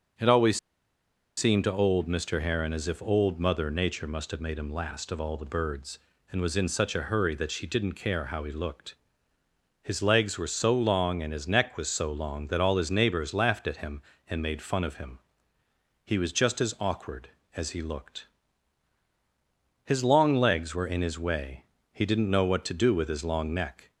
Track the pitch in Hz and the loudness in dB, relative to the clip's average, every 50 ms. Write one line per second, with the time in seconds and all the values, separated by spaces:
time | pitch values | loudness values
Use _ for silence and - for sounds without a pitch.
0 | _ _ _ _ 117 117 123 123 117 113 101 - _ _ _ _ _ _ _ _ | _ _ _ _ 6 6 8 8 6 6 4 2 _ _ _ _ _ _ _ _
1 | _ _ _ _ _ _ _ - - 117 107 101 92 107 95 95 101 98 92 90 | _ _ _ _ _ _ _ -2 2 2 2 4 2 0 2 4 4 4 4 2
2 | 82 82 87 85 - - 90 80 78 85 82 82 80 78 80 80 78 87 80 - | 2 0 -2 -2 -2 -2 -4 -2 0 0 0 0 -2 -2 -2 -4 -4 -4 -6 -4
3 | 82 107 104 104 101 98 87 82 87 90 87 80 78 76 76 90 92 87 - - | -2 0 2 2 2 2 0 2 0 0 2 0 -2 -2 0 0 0 0 -2 -4
4 | 80 76 76 78 78 - - 76 80 80 78 76 73 71 73 85 82 78 78 - | -8 -6 -6 -6 -6 -6 -8 -6 -6 -6 -6 -6 -6 -6 -6 -6 -6 -6 -8 -12
5 | - - 90 78 80 78 78 76 78 73 87 85 80 78 71 67 64 - - - | -8 -8 -6 -6 -4 -6 -6 -6 -8 -4 -4 -2 -2 -2 -4 -6 -10 -14 -16 -16
6 | _ _ _ _ _ _ - 92 90 85 85 101 95 85 - - 107 - - 85 | _ _ _ _ _ _ -4 -2 -2 0 0 0 0 0 2 0 0 0 0 -4
7 | 73 - 113 107 95 85 76 71 78 73 - - - 87 - 120 104 95 85 - | -2 0 0 2 2 0 0 -2 -4 -4 -4 -8 -8 -4 -2 -2 -2 -2 -4 -4
8 | - 107 95 85 73 - 82 78 76 76 71 78 87 80 - - _ - - _ | -2 -2 -2 -2 -2 -4 -6 -6 -6 -6 -6 -4 -6 -6 -6 -10 _ -20 -20 _
9 | _ _ _ _ _ _ _ _ _ _ _ _ _ _ _ _ _ - 101 - | _ _ _ _ _ _ _ _ _ _ _ _ _ _ _ _ _ -8 -4 0
10 | 98 101 110 113 107 101 - - 85 - - - - 113 123 127 117 110 98 92 | 2 4 4 4 4 2 -4 -6 -6 -6 -4 0 2 2 2 4 2 2 2 2
11 | 90 87 90 87 78 78 78 73 73 87 98 120 123 - - - 76 - - - | 2 0 0 -2 -4 -4 -6 -6 -4 2 2 2 2 2 -4 -8 -6 -6 -4 -2
12 | 85 76 76 73 78 73 71 73 73 73 90 85 92 95 98 92 85 78 95 101 | -2 -2 -2 -4 -4 -6 -6 -6 -6 -2 0 2 2 4 4 2 0 0 2 2
13 | 117 113 87 82 76 76 - 98 113 120 104 - - 82 73 - - 78 73 71 | 2 2 2 -2 -4 -2 -2 0 2 2 0 0 -4 -6 -6 -6 -8 -8 -8 -10
14 | _ - _ _ _ - 87 82 78 78 78 76 - - - 95 90 76 - - | _ -18 _ _ _ -6 -4 -4 -2 -4 -4 -6 -4 -4 -2 -2 -2 -2 -6 -8
15 | - 65 62 - _ _ _ _ _ _ _ _ _ _ _ _ _ _ _ _ | -14 -14 -14 -18 _ _ _ _ _ _ _ _ _ _ _ _ _ _ _ _
16 | _ - 107 95 87 80 - - 127 120 - - 123 110 - - 104 98 87 - | _ -2 0 0 0 0 2 2 2 2 2 0 -2 -2 -2 -2 -2 -2 -2 -4
17 | - - 67 - - - _ _ _ _ - - 80 - - 87 80 80 78 71 | -6 -12 -12 -12 -14 -20 _ _ _ _ -6 -6 -6 -4 -4 -6 -4 -4 -6 -8
18 | - - _ - - _ _ _ _ _ _ _ _ _ _ _ _ _ _ _ | -8 -14 _ -18 -18 _ _ _ _ _ _ _ _ _ _ _ _ _ _ _
19 | _ _ _ _ _ _ _ _ _ _ _ _ _ _ _ _ _ - 139 131 | _ _ _ _ _ _ _ _ _ _ _ _ _ _ _ _ _ -2 -2 0
20 | 123 123 139 156 156 151 143 127 123 117 90 80 80 80 80 87 90 85 87 87 | 4 6 6 6 6 6 4 4 4 4 4 2 -2 -4 -4 -4 -2 0 0 0
21 | 87 85 78 80 82 85 82 76 69 65 65 67 _ _ _ _ _ _ _ - | 0 -2 -2 -2 -2 -2 -2 -2 -4 -8 -12 -16 _ _ _ _ _ _ _ -2
22 | 107 98 107 110 110 98 98 98 95 92 92 90 - - 98 85 117 123 104 82 | 0 2 2 2 2 2 4 4 4 4 2 0 0 -6 -2 2 2 4 4 2
23 | 78 78 78 73 73 82 80 80 78 78 80 92 87 - - - - _ _ _ | 0 -2 -2 -4 -2 -2 -2 0 0 -2 -2 -2 -4 -6 -8 -18 -20 _ _ _